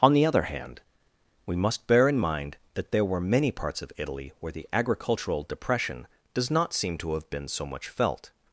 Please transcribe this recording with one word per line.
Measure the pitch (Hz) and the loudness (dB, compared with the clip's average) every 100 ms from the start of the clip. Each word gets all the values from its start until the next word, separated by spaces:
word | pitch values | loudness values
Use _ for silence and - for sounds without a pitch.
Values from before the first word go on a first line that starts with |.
On | 131 | 8
the | 143 | 8
other | 156 131 | 6 4
hand, | 82 69 62 - _ _ _ _ _ _ | 0 -6 -10 -16 _ _ _ _ _ _
we | - | -4
must | 90 101 - | 0 0 0
bear | - 120 135 | 4 6 6
in | 139 | 2
mind | 82 78 71 - _ | 0 -2 -6 -12 _
that | - - | -8 -2
there | 110 | 0
were | 101 92 | 0 0
many | 90 123 147 | 2 2 2
parts | - 76 - | -2 -6 -6
of | - - | -12 -8
Italy | 73 69 67 _ | -6 -6 -10 _
where | 82 | -8
the | 78 - | -8 -4
agricultural | 113 120 - - 113 - 78 | -2 0 -2 0 -2 0 -4
depression | 73 - - 123 - 62 62 _ _ | -4 -8 -2 -2 -2 -8 -14 _ _
does | - 127 | -4 0
not | 156 170 | 0 0
seem | - 95 82 | -2 -4 -4
to | 85 | -4
have | 78 - | -4 -4
been | 71 69 | -8 -6
so | - | -8
much | 73 67 - | -6 -8 -10
felt. | - 113 64 - _ _ | -2 -2 -2 -12 _ _